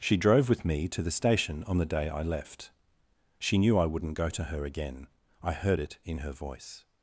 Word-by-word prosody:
She 105 - +3
drove 125 +8 +6
with 120 - +2
me 80 0 0
to 90 - -4
the 85 - -3
station 85 -5 +2
on 90 -2 -1
the 85 - +2
day 75 -1 -2
I 75 0 -5
left. 80 -3 -6 0.7
She 100 - +2
knew 110 +2 +6
I 85 - +5
wouldn't 80 -1 -4
go 85 0 0
to 80 - -4
her 75 -2 -6
again, 70 -2 -8 0.4
I - - -1
heard 95 -4 +1
it 75 -1 -7
in 80 -1 -6
her 75 - -7
voice. 70 -1 -12
80 Hz, 220 wpm, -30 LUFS, 75-95 Hz, 0.7 s, drove